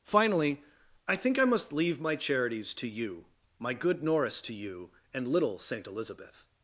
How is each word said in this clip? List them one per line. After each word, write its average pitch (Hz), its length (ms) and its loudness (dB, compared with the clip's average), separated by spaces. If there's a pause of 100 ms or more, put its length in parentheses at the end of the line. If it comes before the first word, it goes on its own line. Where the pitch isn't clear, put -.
Finally, 180 600 4 (440)
I 190 80 2
think 254 240 2
I 262 60 8
must 240 280 2
leave 156 280 0
my 156 160 0
charities 120 580 0
to - 140 -4
you, 104 380 -6 (320)
my 123 160 -4
good 156 280 0
Norris 151 400 2
to 120 120 -8
you 95 360 -10 (220)
and 127 160 -4
Little 131 300 0
Saint 110 280 -6
Elizabeth." 104 600 -10 (180)